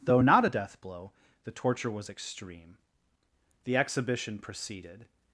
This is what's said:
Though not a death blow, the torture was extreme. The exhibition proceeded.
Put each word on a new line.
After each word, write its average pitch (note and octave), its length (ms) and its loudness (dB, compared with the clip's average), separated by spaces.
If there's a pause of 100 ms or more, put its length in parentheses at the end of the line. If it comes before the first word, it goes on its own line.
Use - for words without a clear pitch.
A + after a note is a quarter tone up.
Though B2+ 180 6
not E3 260 8
a A3+ 40 2
death G#2+ 360 -4
blow, F#2 300 -12 (320)
the A2+ 60 -10
torture B2 400 -2
was G#2 200 -10
extreme. F2 680 -16 (840)
The B2+ 140 0
exhibition A#2+ 600 -2
proceeded. G2 680 -14 (280)